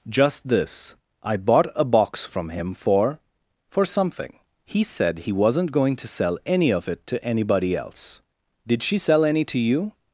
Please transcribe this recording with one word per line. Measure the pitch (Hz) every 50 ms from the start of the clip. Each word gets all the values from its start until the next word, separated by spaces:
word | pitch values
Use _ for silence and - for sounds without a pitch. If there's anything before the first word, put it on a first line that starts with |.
| _
"Just | 110 104 131 139 147 - - _
this. | 131 123 98 76 - - - - - - _ _ _ _ _ -
I | 107 110
bought | 95 95 107 117 131 - - -
a | - 147
box | 123 117 110 104 - - - -
from | - - 95 85 80
him | 80 87 85 92 92
for | - - 113 98 98 107 131 151 - _ _ _ _ _ _ _ _ _
for | _ - 196 196
something. | - - 202 190 180 - - - - - _ _ _ _ _ _
He | - - 208 220
said | - - - 98 85 82 85
he | - 110
wasn't | 101 95 104 113 120 165 185 160
going | 131 147 135 135 135
to | 123 -
sell | 113 - - 98 87 87 - _
any | - 180 185 170 131
of | 101 87 -
it | - 87 - _
to | - 127 120 -
anybody | 120 117 113 107 104 117 92 92 90 87
else. | 76 60 - - - - - - - _ _ _ _ _ _ _ _ _
Did | 113 120 117
she | - - 208
sell | 202 - - 156 156 160
any | 151 151 156 151
to | - -
you?" | 127 117 113 127 151 196 214 _ _ _ _